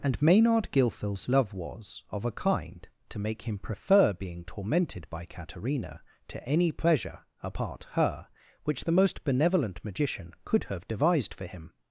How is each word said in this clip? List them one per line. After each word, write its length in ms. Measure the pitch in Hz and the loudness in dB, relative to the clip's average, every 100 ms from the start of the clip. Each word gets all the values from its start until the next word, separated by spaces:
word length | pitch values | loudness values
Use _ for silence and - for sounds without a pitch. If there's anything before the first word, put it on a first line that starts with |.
And 160 | 139 123 | 0 4
Maynard 520 | 156 202 226 226 - | 6 8 6 4 2
Gilfil's 580 | 139 123 - 104 101 - | 2 2 0 -4 -2 2
love 240 | 135 107 | 2 2
was 500 | 95 82 85 107 - _ | -4 -8 -6 -6 -6 _
of 160 | 104 | -4
a 60 | 113 | -4
kind 560 | - 196 131 80 87 - _ _ | -2 0 0 -2 -14 -18 _ _
to 100 | 104 | -4
make 240 | 104 110 | -4 -4
him 160 | - 104 | -6 -6
prefer 540 | - 104 - 196 135 | -6 -8 4 6 6
being 300 | 92 92 87 | 2 -6 -8
tormented 640 | 85 - 98 160 175 95 - | -8 -6 0 0 0 -4 -8
by 140 | 82 | -10
Caterina 760 | 85 - 85 90 107 143 82 80 - _ - | -10 -12 -12 -6 -4 -4 -6 -12 -18 _ -12
to 160 | - - | -10 -2
any 240 | 151 175 | 2 2
pleasure, 540 | - 170 160 - - _ _ | 2 2 2 0 -10 _ _
apart 440 | 95 - 107 69 - | -6 -4 -4 -6 -6
her, 360 | - 135 76 - _ _ _ | 0 0 0 -14 _ _ _
which 220 | - 143 | -4 0
the 60 | - | 2
most 320 | 175 196 - | 4 4 2
benevolent 600 | - 127 170 180 110 90 | 0 2 4 2 0 -4
magician 480 | 107 92 147 - 85 - | -8 -4 -4 -4 -10 -16
could 220 | - 220 | 0 0
have 220 | - 90 - | 0 -8 -6
devised 480 | 104 156 170 107 | 0 2 2 0
for 100 | - | -4
him. 280 | 90 87 80 _ _ | -10 -10 -14 _ _